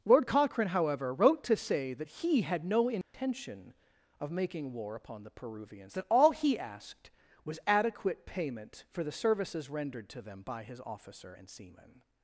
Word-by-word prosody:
Lord 480 - +8
Cochrane, 250 -6 +2
however, 145 -8 0
wrote 285 - +5
to 225 - +4
say 135 -9 -3
that 155 +4 -9
he 295 - +1
had 175 -4 -3
no 230 +5 +3
intention 235 - -7 0.5
of 145 - -7
making 170 -7 -4
war 110 -2 -8
upon 110 -1 -13
the 110 - -15
Peruvians; 105 -4 -14
that 185 0 -6
all 265 +8 +8
he 300 -2 +1
asked - - -13 0.3
was 155 +1 -8
adequate 205 -2 +1
payment 135 - -8
for 170 - -5
the 150 - -6
services 195 -8 -1
rendered 140 -8 -7
to - - -12
them 100 -2 -15
by 115 +2 -9
his 125 +3 -14
officer 100 -5 -13
and 95 +1 -20
seamen. 90 -5 -20
155 Hz, 170 wpm, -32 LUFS, -, 0.5 s, Lord